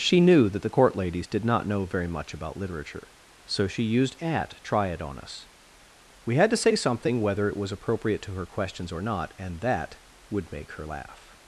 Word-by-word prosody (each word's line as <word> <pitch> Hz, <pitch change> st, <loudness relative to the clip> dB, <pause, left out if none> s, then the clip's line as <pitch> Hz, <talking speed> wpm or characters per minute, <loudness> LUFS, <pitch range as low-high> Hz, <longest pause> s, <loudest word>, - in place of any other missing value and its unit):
She 180 Hz, -, +6 dB
knew 175 Hz, -, +9 dB
that 100 Hz, +1 st, -5 dB
the 110 Hz, -, -1 dB
Court 130 Hz, -1 st, +6 dB
ladies 90 Hz, -3 st, -3 dB
did -, -, -2 dB
not 115 Hz, -4 st, +2 dB
know 100 Hz, -1 st, -1 dB
very 90 Hz, -1 st, -3 dB
much 85 Hz, -, -7 dB
about -, -, -9 dB
literature, 90 Hz, -6 st, -9 dB, 0.3 s
so 100 Hz, -, 0 dB
she 95 Hz, +6 st, -3 dB
used 125 Hz, +4 st, +1 dB
at 165 Hz, -3 st, -3 dB
try 105 Hz, -4 st, +1 dB
it 85 Hz, -3 st, -6 dB
on 70 Hz, -5 st, -9 dB
us. -, -, -12 dB, 0.8 s
We 115 Hz, +3 st, +1 dB
had 210 Hz, +6 st, +7 dB
to 230 Hz, -, +3 dB
say 225 Hz, 0 st, +5 dB
something 120 Hz, -, +1 dB
whether 105 Hz, 0 st, +1 dB
it -, -, -2 dB
was 100 Hz, -1 st, -4 dB
appropriate 110 Hz, +1 st, -2 dB
to 100 Hz, -, -10 dB
her 95 Hz, -2 st, -7 dB
questions 95 Hz, -4 st, -6 dB
or 80 Hz, -, -6 dB
not, 100 Hz, -5 st, -4 dB
and 90 Hz, -3 st, -9 dB
that -, -, -2 dB, 0.3 s
would -, -, -4 dB
make -, -, -11 dB
her 75 Hz, -, -11 dB
laugh. 75 Hz, -2 st, -13 dB
100 Hz, 215 wpm, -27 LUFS, 90-120 Hz, 0.8 s, knew